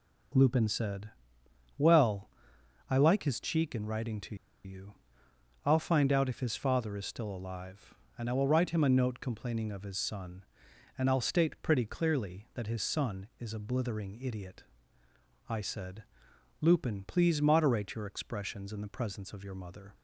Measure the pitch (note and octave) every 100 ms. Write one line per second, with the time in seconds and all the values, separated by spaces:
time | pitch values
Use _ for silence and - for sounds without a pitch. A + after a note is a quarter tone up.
0 | _ _ _ C3 C3+ B2 A2 - G#2+ G2
1 | G#2+ - _ _ _ _ _ - D#3 E3
2 | A#2 G2+ - _ - - _ _ _ C3+
3 | D3+ G#3 D3 - - D#3+ D#3+ A2+ G#2+ A2
4 | A#2 G#2 - G2+ _ _ F#2+ F#2+ G2 -
5 | _ _ _ _ _ _ C#3+ D#3+ - D#3
6 | C#3 C#3 C3 A#2+ B2 - C3+ B2+ A2 G2+
7 | - - G#2+ F#2+ F#2 F#2 F#2 G2 - -
8 | _ - A#2 B2+ C#3 D#3 F3 E3 C#3+ C3
9 | B2+ B2+ - A2+ B2 A2+ G#2+ G2+ G2+ F#2+
10 | - G2+ F2+ F2+ - _ - - - -
11 | C3 C3 - F3+ E3 - - C#3+ A2+ -
12 | E3 D3 G2 F#2+ - - A2 A#2 - -
13 | B2+ F#2+ G2 _ A#2 A2 G#2 B2+ A#2+ G#2+
14 | G2 A2 C3 A2 F#2 - - _ _ _
15 | _ _ _ _ - A2+ G#2 - F#2 G2
16 | - _ - _ _ _ D3+ F3 B2 G2+
17 | - F3+ F3 D3+ D3 D#3+ D#3 A#2 G2+ A2+
18 | G#2 - - G#2+ G2+ G#2 G2 G#2 G#2 -
19 | A2+ G#2 F#2+ G2+ G2 F#2+ F2 G2+ G2 -